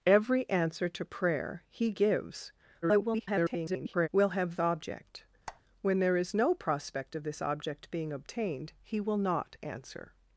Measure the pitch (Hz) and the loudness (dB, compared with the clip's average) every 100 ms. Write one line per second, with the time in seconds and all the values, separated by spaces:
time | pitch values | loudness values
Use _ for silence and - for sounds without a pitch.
0 | - 208 226 254 - 180 165 - 175 - | 8 6 6 0 2 2 2 0 -4 -4
1 | 170 - 180 165 80 170 _ - 226 196 | -10 -2 0 2 -2 -8 _ -4 -4 2
2 | 208 156 85 - - _ - - 165 208 | 2 2 -2 -12 -16 _ -20 -4 2 2
3 | 214 226 - 196 170 170 160 185 - 180 | 2 -2 0 0 0 -2 -4 -4 -2 0
4 | 165 196 202 185 180 175 170 165 - - | 2 4 2 2 -2 0 0 0 -6 -12
5 | - - - _ - - _ _ 196 190 | -14 -20 -20 _ -16 -16 _ _ 0 2
6 | 185 180 180 208 262 359 - 143 - 135 | 4 2 2 2 2 2 0 -2 -2 -8
7 | 135 160 147 147 151 151 156 143 - 170 | -8 -8 -8 -4 -4 -2 -4 -8 -8 -6
8 | 156 143 - - 208 131 156 - - 214 | -4 -6 -8 -6 -4 -4 -8 -14 -6 -4
9 | 208 208 196 160 - - 156 131 - - | 0 0 2 0 -2 -10 -10 -10 -10 -14
10 | - _ _ | -14 _ _